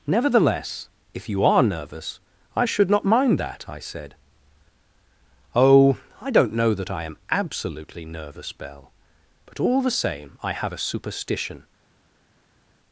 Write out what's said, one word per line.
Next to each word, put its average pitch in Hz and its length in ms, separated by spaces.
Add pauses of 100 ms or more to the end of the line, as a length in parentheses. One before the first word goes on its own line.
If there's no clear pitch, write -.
"Nevertheless, 185 800 (240)
if - 160
you 98 140
are 175 180
nervous, 80 580 (360)
I - 100
should 202 240
not 202 160
mind 226 340
that," 69 280
I 76 120
said. 73 360 (1400)
"Oh, 135 440 (220)
I 262 120
don't 160 220
know 117 200
that 92 160
I 85 140
am 78 140 (120)
absolutely 87 760
nervous, 78 460
Bell, 69 400 (540)
but - 140
all 247 220
the 254 100
same 73 500
I 95 120
have 95 200
a 87 60
superstition. - 880 (1300)